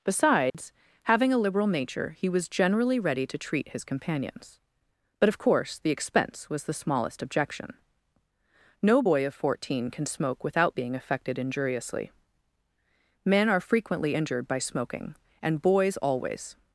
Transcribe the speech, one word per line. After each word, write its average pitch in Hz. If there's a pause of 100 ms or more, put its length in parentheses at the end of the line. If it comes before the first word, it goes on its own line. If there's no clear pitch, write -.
Besides, 196 (300)
having 240
a 262
liberal 202
nature, 160
he 185
was 180
generally 233
ready 135
to -
treat -
his -
companions. - (600)
But 208
of 208
course 143
the 156
expense -
was 147
the 156
smallest -
objection. - (1080)
No 233
boy 156
of 139
fourteen 127
can 147
smoke -
without 165
being 123
affected 131
injuriously. 131 (1120)
Men 202
are 190
frequently 175
injured 135
by 131
smoking, - (260)
and 160
boys 190
always. - (160)